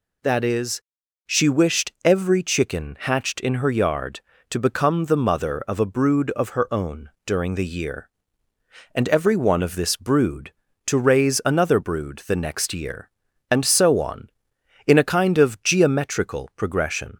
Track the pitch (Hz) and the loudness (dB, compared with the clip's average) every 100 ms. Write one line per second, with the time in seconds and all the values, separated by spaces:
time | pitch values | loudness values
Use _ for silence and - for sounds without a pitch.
0 | _ _ 139 123 120 120 120 - _ _ | _ _ -2 0 0 -2 -4 -10 _ _
1 | _ _ - - 156 135 170 - - _ | _ _ -6 0 2 4 2 2 -6 _
2 | 165 190 185 185 175 - 127 85 73 - | 2 2 2 0 0 -2 0 -2 -8 -10
3 | - 131 - - 127 127 139 117 90 71 | -4 -2 -2 -4 -4 -2 -2 0 0 -2
4 | 65 67 _ _ _ 127 123 - 143 170 | -8 -12 _ _ _ -2 -2 2 0 0
5 | 156 151 117 82 80 73 - 101 104 123 | 0 0 2 0 -2 -4 -6 -2 -2 0
6 | 139 143 135 - 123 123 120 113 87 76 | 2 2 0 -4 -4 -2 -2 -2 -4 -8
7 | 76 _ - 95 87 92 90 87 78 64 | -16 _ -4 -2 -2 -4 -6 -6 -8 -8
8 | - _ _ _ _ _ _ - - 131 | -16 _ _ _ _ _ _ -20 -8 -4
9 | 123 156 185 214 113 87 90 90 85 - | 0 2 2 2 2 2 0 -2 -4 -4
10 | 101 143 104 71 69 _ _ _ - 135 | 0 0 0 -4 -16 _ _ _ -4 0
11 | 127 131 139 131 127 151 175 120 - 82 | 4 4 2 0 0 0 2 2 0 -6
12 | 71 71 - 92 80 - - 87 69 - | -6 -14 -4 -4 -2 -6 -8 -6 -8 -12
13 | - _ _ _ _ 127 131 - 185 113 | -18 _ _ _ _ 0 2 4 4 2
14 | 71 - - _ _ _ _ _ - 147 | -2 -10 -18 _ _ _ _ _ 4 4
15 | 143 175 185 160 139 110 - 180 156 139 | 4 0 2 4 4 2 -2 4 4 2
16 | 143 - 90 71 67 - 95 92 78 - | -4 -4 -4 -6 -10 -8 -4 -2 -2 -6
17 | - | -10